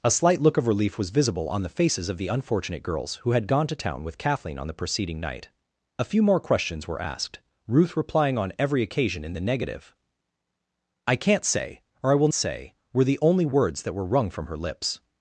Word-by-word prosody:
A 120 - +5
slight 175 +5 +5
look 155 0 +5
of - - +3
relief 105 -3 +1
was 100 -5 -3
visible 115 - +1
on 100 +1 -2
the 90 - -8
faces 160 - +2
of 100 - -4
the 95 - -4
unfortunate 130 +6 -3
girls - - -5
who 120 -1 -1
had 120 -3 +2
gone 140 +8 +2
to 155 - -4
town 75 - -5
with 80 0 -9
Kathleen 130 - -2
on 70 - -8
the 80 - -7
preceding 85 -1 -3
night. 70 -6 -8 0.5
A - - 0
few 215 +1 +3
more 200 -4 +5
questions 80 - -1
were - - -6
asked, - - -5 0.3
Ruth 165 +9 +4
replying 155 -3 +2
on 95 -5 -2
every 140 -1 +1
occasion 110 - -1
in 80 +3 -8
the 90 - -7
negative. 125 +6 -4 1.1
"I 125 - +4
can't 195 +7 +2
say," - - 0 0.2
or 135 - +3
"I - - +7
will 150 +1 +4
say," - - -2 0.2
were 130 +1 +5
the 135 +1 +1
only 175 +1 +5
words 135 - +1
that - - -5
were 100 -1 -4
wrung 120 -1 +2
from 80 -1 -8
her 80 -2 -8
lips. 85 +3 -4
120 Hz, 220 wpm, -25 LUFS, 90-145 Hz, 1.1 s, I